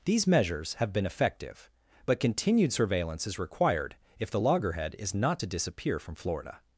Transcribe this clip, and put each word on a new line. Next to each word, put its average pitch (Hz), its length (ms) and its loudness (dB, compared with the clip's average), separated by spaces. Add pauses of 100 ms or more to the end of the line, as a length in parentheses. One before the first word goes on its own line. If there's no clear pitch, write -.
These 208 200 2
measures 87 500 2
have 113 160 -2
been 98 140 0
effective, - 640 -4 (380)
but 131 140 2
continued 170 520 4
surveillance 87 540 0
is - 120 -6
required 90 580 0 (220)
if 113 120 -6
the 101 100 0
loggerhead 101 600 0
is 98 160 -6
not 123 260 -2
to - 80 -6
disappear 87 540 -4
from 82 160 -12
Florida. 73 440 -6 (180)